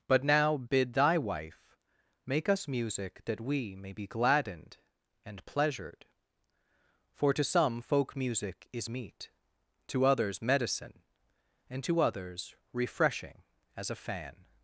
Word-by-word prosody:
But 130 -1 +5
now 150 +1 +5
bid 130 -1 +1
thy 145 +6 +6
wife 90 - -6 0.5
make 150 +7 0
us 195 -5 +2
music 115 -7 -3
that 115 -1 -3
we 125 -5 -2
may 95 0 -11
be 100 0 -8
gladdened 115 - +1 0.5
and 100 -2 -13
pleasured; 145 -2 -2 1.1
for 145 -1 +3
to 145 - +1
some 140 -6 +3
folk 140 +2 +1
music 115 -9 -3
is 115 -3 -4
meat, 120 -2 -9 0.6
to 130 0 +2
others 115 -8 +3
medicine 125 -4 0 0.7
and 130 +1 -6
to 170 +2 +1
others 90 - -1 0.2
refreshing 125 0 0 0.3
as - - -4
a - - -4
fan." - - -9
125 Hz, 130 wpm, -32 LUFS, 105-140 Hz, 1.1 s, thy